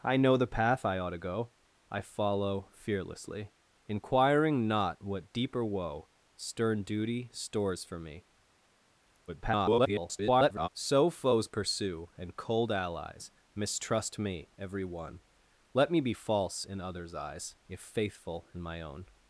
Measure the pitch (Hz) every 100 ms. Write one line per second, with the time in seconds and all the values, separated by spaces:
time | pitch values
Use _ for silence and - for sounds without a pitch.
0 | 123 131 135 131 123 - 113 131 104 92
1 | 90 87 90 95 117 _ _ _ _ 104
2 | - - 104 101 98 98 95 - - 101
3 | 85 82 - 98 104 _ _ _ - 104
4 | - 131 135 147 156 143 110 107 92 80
5 | 98 98 78 117 131 123 113 98 85 73
6 | - _ _ - - - 113 107 95 107
7 | 110 120 123 - - 110 101 90 - 87
8 | 80 71 _ _ _ _ _ _ _ _
9 | _ _ - 78 - 107 95 117 98 101
10 | 85 - 104 127 143 98 - - - 139
11 | 170 - 135 117 101 110 95 - 101 82
12 | 85 - 87 - - 113 117 98 90 82
13 | 78 - - _ _ 101 107 - - 113
14 | - - 101 87 - - 98 98 95 85
15 | 80 90 _ _ _ _ _ 123 143 170
16 | 127 101 - 107 90 - - 98 90 90
17 | 85 80 73 73 - - - 92 - -
18 | 104 - - 82 - 87 85 82 80 73
19 | 95 _